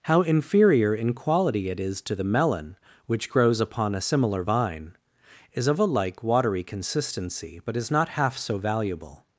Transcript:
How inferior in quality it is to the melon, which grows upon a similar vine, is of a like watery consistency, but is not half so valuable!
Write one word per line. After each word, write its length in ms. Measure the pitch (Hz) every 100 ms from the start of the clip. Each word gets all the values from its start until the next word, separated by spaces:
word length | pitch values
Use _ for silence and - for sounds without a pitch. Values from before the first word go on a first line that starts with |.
How 180 | - 165
inferior 720 | 165 160 - 202 214 135 104
in 180 | 107 117
quality 560 | 120 - 165 180 107 92
it 100 | 92
is 220 | 95 98
to 120 | -
the 80 | 95
melon, 520 | 95 117 160 90 76 90 _ _
which 240 | - 113 -
grows 320 | 135 117 113
upon 320 | 107 - 107
a 80 | 98
similar 460 | - 147 117 98
vine, 520 | 92 113 110 78 80 - _ _ _ - _
is 120 | - 127
of 120 | 156
a 80 | 208
like 360 | 120 95 -
watery 400 | 113 120 123 95
consistency, 1000 | 90 101 92 151 139 - 90 - 80 85
but 120 | - 117
is 160 | 113
not 160 | 151 160
half 280 | - 135 127
so 200 | - 101
valuable! 680 | 104 110 104 85 80 73 _